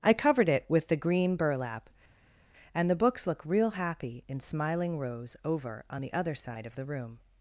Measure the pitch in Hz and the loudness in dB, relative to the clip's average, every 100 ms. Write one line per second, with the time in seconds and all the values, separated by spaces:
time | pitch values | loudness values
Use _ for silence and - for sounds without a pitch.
0 | 214 220 294 254 175 139 - 160 - 156 | 6 6 4 4 4 2 4 2 2 0
1 | 170 180 180 180 156 135 123 113 - _ | 2 2 2 2 0 0 -4 -8 -14 _
2 | _ _ _ _ _ - - 170 175 175 | _ _ _ _ _ -20 -6 0 2 4
3 | 233 - 185 156 156 196 220 190 175 165 | 4 2 -4 -4 0 2 2 0 -6 -6
4 | 127 120 - 135 - 156 151 170 175 160 | -10 -10 -10 -4 -2 -2 -2 -2 -2 -4
5 | 127 120 120 - 151 160 131 110 - 139 | -6 -6 -10 -8 -4 -4 -4 -12 -10 -8
6 | 135 175 170 143 - 113 113 143 135 143 | -4 -4 -4 -4 -6 -8 -10 -10 -8 -8
7 | 117 117 _ _ | -8 -14 _ _